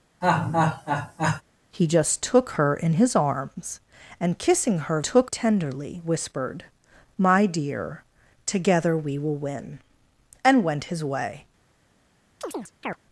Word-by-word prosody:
He 180 - +1
just 160 -1 +3
took 250 0 +3
her 145 -2 +2
in 165 0 0
his 245 +8 +4
arms, 135 -2 -2 0.4
and 175 0 -1
kissing 300 - +3
her 155 +1 -2
took 250 - +3
tenderly 175 - -2
whispered, 165 -1 -4 0.5
"My 190 +1 +5
dear, 155 -7 -5 0.4
together 175 -4 +2
we 145 -3 -3
will 150 0 -3
win," 140 0 -8 0.7
and 260 -2 +7
went 150 -5 -2
his 170 -3 -6
way. 135 -2 -5
165 Hz, 105 wpm, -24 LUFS, 145-200 Hz, 0.7 s, and